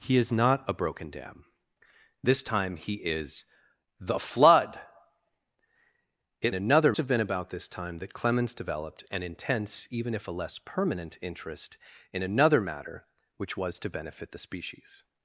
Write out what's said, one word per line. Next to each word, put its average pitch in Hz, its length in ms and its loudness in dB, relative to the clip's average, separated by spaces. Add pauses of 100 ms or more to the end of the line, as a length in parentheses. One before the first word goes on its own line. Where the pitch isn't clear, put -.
He 131 160 2
is 120 140 2
not 120 360 4
a 101 60 -2
broken 82 360 -4
dam 71 360 -12 (760)
this 135 200 4
time 95 320 0
he 104 200 -4
is 80 500 -4 (540)
the - 200 -2
Flood! 139 600 6 (1600)
It 101 160 0
another 123 420 4
have 143 100 0
been 123 140 2
about 98 300 -2
this - 180 -8
time 87 300 -8
that 95 160 -10
Clemens 120 400 0
developed 78 560 -8
an 95 120 -4
intense, 104 680 -4
even 117 240 -4
if 101 120 -6
a 92 60 -6
less 85 260 -6
permanent, 95 600 -4
interest 82 560 -10 (360)
in 92 100 -4
another 123 380 4
matter 80 460 -8 (300)
which - 220 -6
was 90 220 -2
to 101 100 -4
benefit 78 420 -10
the - 60 -10
species. - 680 -10 (200)